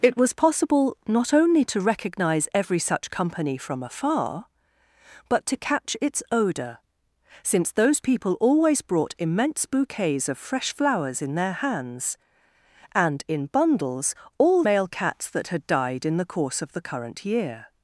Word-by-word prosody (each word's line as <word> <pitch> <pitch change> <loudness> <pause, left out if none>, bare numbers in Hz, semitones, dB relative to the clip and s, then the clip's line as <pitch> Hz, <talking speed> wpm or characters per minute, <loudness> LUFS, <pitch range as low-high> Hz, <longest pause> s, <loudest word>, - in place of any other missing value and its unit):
It 245 0 +5
was 255 0 +4
possible 300 -4 +3
not 235 +2 +2
only 315 0 +6
to 210 - -2
recognize 180 -7 0
every 195 -3 +1
such - - -1
company 165 -6 -3
from 130 -1 -7
afar, 285 - -3 0.8
but - - +1
to 265 - 0
catch 290 +3 -2
its 290 +1 -1
odor, 175 - -1 0.6
since 175 -4 +2
those 260 +8 +4
people 225 -8 +1
always 295 +4 +5
brought 165 -5 -1
immense 210 - 0
bouquets 195 - -1
of 140 -2 -4
fresh 260 -1 -3
flowers 205 - 0
in 145 0 -5
their 185 +2 -1
hands, 130 - -3 0.8
and 165 -7 +2
in 155 -3 -3
bundles 145 - +1 0.2
all 345 +6 +6
male 200 -2 +3
cats - - -3
that - - -5
had 170 -5 -5
died 130 +3 -1
in 160 +1 0
the 180 -1 -3
course 150 -3 -2
of 155 - -9
the 180 - -6
current 120 - -9
year. 200 - -3
190 Hz, 155 wpm, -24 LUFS, -, 0.8 s, only